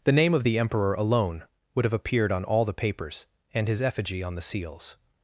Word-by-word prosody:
The 140 - +5
name 160 +4 +6
of 155 -6 +3
the 115 -2 +3
Emperor 110 -4 +1
alone 105 -6 +1 0.3
would 125 - +1
have 115 -1 +1
appeared 110 -1 +1
on 95 0 -1
all 110 +3 +3
the 105 -3 -4
papers 85 -6 -4 0.3
and 110 -1 0
his 110 +2 0
effigy 105 -7 -2
on 90 -1 -6
the 85 - -7
seals. 85 -2 -1
110 Hz, 220 wpm, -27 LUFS, 95-115 Hz, 0.3 s, name